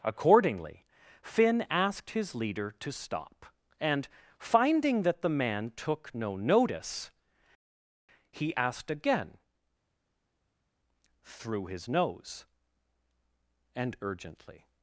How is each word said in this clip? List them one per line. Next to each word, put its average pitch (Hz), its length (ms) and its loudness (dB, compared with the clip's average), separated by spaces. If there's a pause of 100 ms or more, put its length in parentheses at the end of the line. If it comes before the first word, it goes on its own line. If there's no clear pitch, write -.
Accordingly, 110 800 4 (360)
Finn 226 480 4
asked 190 420 -2
his 214 240 -4
leader 104 360 -4
to - 200 -10
stop, - 560 -10 (320)
and, 147 280 0 (320)
finding 262 640 4
that 175 180 0
the 175 80 0
man 120 460 0
took - 400 -6
no 110 200 -4
notice, 117 760 0 (1200)
he 151 240 -4
asked 123 340 -2
again, 151 480 -2 (1800)
through 104 440 -6
his 87 220 -10
nose, 135 580 -4 (1300)
and 123 260 -4
urgently. 92 640 -12 (160)